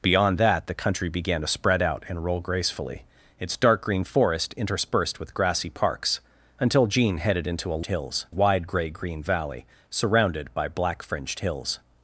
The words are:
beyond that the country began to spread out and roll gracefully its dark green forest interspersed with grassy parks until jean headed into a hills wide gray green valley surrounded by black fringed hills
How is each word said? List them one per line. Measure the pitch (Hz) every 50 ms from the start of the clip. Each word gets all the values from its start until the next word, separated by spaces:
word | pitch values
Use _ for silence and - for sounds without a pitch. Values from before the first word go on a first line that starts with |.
beyond | - 90 87 92 101 98 95 87
that | 113 110 92 80 -
the | - 90
country | - - 107 92 - 92 85
began | 85 90 85 92 87 80
to | 76
spread | - - - - 101 92 90
out | 90 82 73 - - -
and | 92 85 82
roll | 87 87 90
gracefully | 85 - 90 92 85 - - - 73 64 62 - - _ _ _ _ _ _ _
its | 92 90 -
dark | - - 117 113 - -
green | 110 101 95 87
forest | - - 143 120 90 82 82 - - -
interspersed | - 113 95 101 - - _ - 104 85 - - -
with | 82 - -
grassy | - 98 90 85 - - 85
parks | - - - 87 65 - - - - - _ _ _ _ _ _ _ _
until | 135 120 - 139 123
jean | 104 - 123 120 107 90
headed | 80 80 107 95 87 80
into | 87 87 85 - 92
a | 80 80 82
hills | - 95 82 69 64 - - - _ -
wide | 87 101 101 98 92 82
gray | 85 - 90 82 80
green | 80 - - 87 80 78
valley | 76 98 95 85 78 71 65 62 - _ _ _ _ _
surrounded | - - - 104 107 117 110 92 80 78 71 -
by | - 78 76 76
black | - - 87 87 85 -
fringed | - - 82 76 67 65 - -
hills | - 90 76 67 64 - - - _ _ _ _